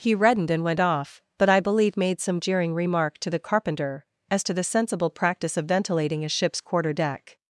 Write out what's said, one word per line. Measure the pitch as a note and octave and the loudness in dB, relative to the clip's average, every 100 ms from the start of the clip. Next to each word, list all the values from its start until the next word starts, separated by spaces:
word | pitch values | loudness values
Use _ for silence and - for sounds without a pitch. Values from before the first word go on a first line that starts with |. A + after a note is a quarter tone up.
He | A#3 | 0
reddened | G#3 G#3+ A#3 E3 | 4 4 2 0
and | E3 | 0
went | E3 E3 | 0 0
off, | F3+ D3+ C#3 - _ _ | 2 0 -4 -16 _ _
but | G3 | 4
I | F#3+ | 4
believe | F#3+ G#3+ G#3+ | 4 2 2
made | F#3+ F#3 F3+ | 2 -2 -2
some | - F3 | -2 -2
jeering | - F#3 E3+ | 0 0 0
remark | E3 F3+ F3 D#3 _ | 0 0 0 -2 _
to | F3+ | -4
the | E3 | -4
carpenter | - G#3+ F3+ D3+ C#3+ C3+ _ _ _ | -2 -2 -2 -4 -4 -6 _ _ _
as | G3 | -4
to | A#3+ | -2
the | F3+ | -4
sensible | F3+ A3+ A3+ F#3 E3+ | 0 -2 -2 -2 -4
practice | - F3+ F3+ E3 - | 0 -2 -2 -4 -4
of | D#3 | 0
ventilating | F#3 G3+ E3 D3+ D#3 | -2 0 0 0 -2
a | D3+ | -4
ship's | - F3 - | -2 -2 -4
quarter | - F3 D#3+ | -2 -2 0
deck. | D3+ D#3 C3+ - _ _ | -2 -4 -4 -14 _ _